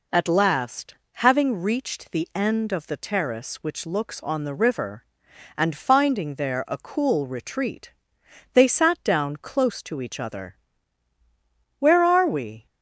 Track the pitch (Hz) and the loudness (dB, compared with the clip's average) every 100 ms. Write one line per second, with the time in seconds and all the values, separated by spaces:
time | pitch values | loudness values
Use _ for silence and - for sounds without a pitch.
0 | _ 175 165 175 202 143 123 - - _ | _ 0 2 2 4 2 -2 -10 -16 _
1 | _ - 240 262 277 196 190 240 - - | _ 2 4 4 2 0 -2 -2 -4 -12
2 | - 165 170 190 208 220 220 180 - 147 | -6 -4 -4 -2 0 0 -2 -4 -6 -8
3 | - 202 147 113 127 - 156 - 165 190 | -4 -2 -2 -6 -10 -8 -8 -8 -6 -6
4 | 220 - - 156 147 143 233 240 104 104 | -6 -8 -6 -4 -4 0 0 0 -6 -8
5 | _ _ _ - - - 160 151 - 269 | _ _ _ -20 -16 -2 -2 -2 2 4
6 | 285 226 147 139 139 127 - 143 - - | 4 0 -6 -4 -4 -4 -4 -8 -6 -2
7 | 285 170 131 127 - - 254 - - _ | 0 0 -2 -8 -8 -6 -6 -6 -20 _
8 | _ _ _ - _ - 254 - 320 349 | _ _ _ -20 _ 6 6 4 2 2
9 | - 165 143 147 - - 262 - - 143 | 0 0 0 -6 -4 0 0 -2 -8 -8
10 | 123 - 117 101 92 _ _ _ _ _ | -8 -8 -8 -8 -12 _ _ _ _ _
11 | _ _ _ _ _ _ _ _ 285 349 | _ _ _ _ _ _ _ _ 4 6
12 | 349 359 359 156 113 110 _ _ | 6 4 2 -2 -6 -12 _ _